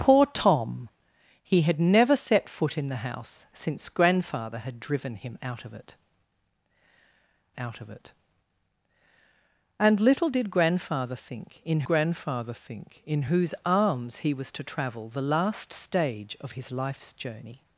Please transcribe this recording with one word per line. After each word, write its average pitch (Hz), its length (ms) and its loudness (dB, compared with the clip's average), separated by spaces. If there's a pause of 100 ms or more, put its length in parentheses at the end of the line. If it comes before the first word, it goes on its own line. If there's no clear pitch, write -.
Poor 269 240 8
Tom! 123 640 0 (540)
He 180 180 4
had 151 180 2
never 214 360 6
set - 340 0
foot - 260 -4
in 139 140 -4
the 123 180 -6
house - 460 -10
since - 340 -6
grandfather 170 720 2
had 120 220 -10
driven 131 360 -6
him 113 280 -12
out 123 200 -8
of 113 120 -14
it - 200 -18 (1600)
out 120 200 -10
of 110 120 -14
it. - 200 -18 (1700)
And 214 180 6
little 269 320 4
did 247 180 0
grandfather 160 680 0
think - 480 -14
in 160 240 0
grandfather 139 720 0
think - 520 -14
in 147 260 -2
whose 175 240 0 (100)
arms 175 540 0
he 151 160 -2
was 131 180 -8
to 151 120 -8
travel 117 440 -6
the 127 140 -6
last 160 500 -2
stage 117 680 -4
of 131 100 -10
his 127 200 -10
life's 131 420 -6
journey." 113 500 -14 (140)